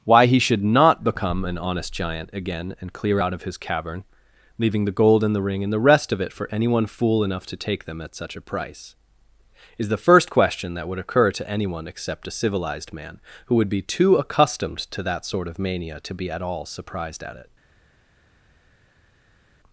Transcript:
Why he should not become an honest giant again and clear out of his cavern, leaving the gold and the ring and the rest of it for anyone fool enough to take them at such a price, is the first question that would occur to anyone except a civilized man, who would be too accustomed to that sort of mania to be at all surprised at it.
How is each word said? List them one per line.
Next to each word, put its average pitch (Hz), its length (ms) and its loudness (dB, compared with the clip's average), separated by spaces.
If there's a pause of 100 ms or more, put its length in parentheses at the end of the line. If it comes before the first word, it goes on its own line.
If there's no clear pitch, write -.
Why 117 220 8
he 123 140 4
should 107 240 0
not 131 400 4
become 92 420 0
an 87 140 -4
honest 87 340 -4
giant 82 400 -6
again 90 480 -8
and 90 120 -10
clear 101 260 0
out 90 160 0
of 87 80 -10
his 92 160 -8
cavern, 82 480 -6 (520)
leaving 107 280 0
the 101 60 0
gold 110 320 6
and 107 120 2
the 98 60 0
ring 98 200 -2
and 104 120 -2
the 107 60 -2
rest 143 340 6
of 95 80 -2
it - 100 -4
for - 180 -8
anyone 113 360 2
fool 113 360 0
enough 95 260 -2
to - 100 -10
take - 260 -6
them 80 160 -10
at 80 160 -12
such - 220 -12
a 85 40 -16
price, - 520 -10 (840)
is 107 120 -4
the 107 80 0
first 175 320 6
question 90 440 2
that 85 140 -6
would 92 120 -6
occur 107 320 2
to - 180 -10
anyone 95 360 -4
except - 420 -10
a - 140 -8
civilized 85 520 -4
man, 78 260 -14 (280)
who 123 80 2
would 107 140 2
be 98 120 0
too 185 340 2
accustomed 101 600 0
to - 260 -10
that 87 220 -6
sort 90 220 -6
of 82 120 -10
mania 87 420 -4
to - 120 -12
be 90 160 -6
at 82 120 -6
all 87 220 -6
surprised 82 580 -10
at - 140 -12
it. - 140 -20 (2250)